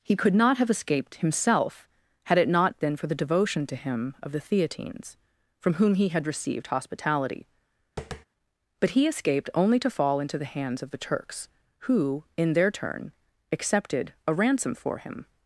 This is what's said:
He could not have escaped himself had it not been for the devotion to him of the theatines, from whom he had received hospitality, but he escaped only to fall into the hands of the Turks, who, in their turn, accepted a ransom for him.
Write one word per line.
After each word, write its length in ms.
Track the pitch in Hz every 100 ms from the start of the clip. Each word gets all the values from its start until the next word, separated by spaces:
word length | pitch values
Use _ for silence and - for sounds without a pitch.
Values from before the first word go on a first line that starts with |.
He 120 | -
could 200 | 202 214
not 220 | 196 240 254
have 120 | 240
escaped 460 | 220 - 143 -
himself 720 | - 165 - - 190 - - _ _ _ _
had 140 | - 180
it 100 | 139
not 320 | 170 180 -
been 180 | 151 147
for 100 | 151
the 80 |
devotion 520 | 156 147 170 208 160 143
to 80 |
him 400 | 131 135 120 127 -
of 100 | 143
the 100 | 147
theatines, 760 | - 202 160 - - - - - _ _ _ _
from 160 | 185
whom 200 | 165 208
he 140 | 190 196
had 180 | 165 151
received 400 | 143 - 120 -
hospitality, 800 | 131 - - 151 147 135 - - _ _ _ _ - - - _ _ _ _ _ _
but 120 | 180
he 140 | 262 302
escaped 420 | 302 - 139 -
only 240 | 165 196 247
to 140 | 254
fall 280 | - 143 143
into 200 | 143 147
the 120 | 143
hands 300 | 143 135 127
of 80 | 139
the 80 | 135
Turks, 500 | - 151 - - - _ _ _
who, 440 | - 247 139 143 - -
in 180 | 165
their 180 | 160 190
turn, 400 | - 90 - - _ _ _ _
accepted 600 | - - 202 - 135 - _ -
a 80 |
ransom 400 | 160 233 269 -
for 240 | 123 - -
him. 280 | - - - _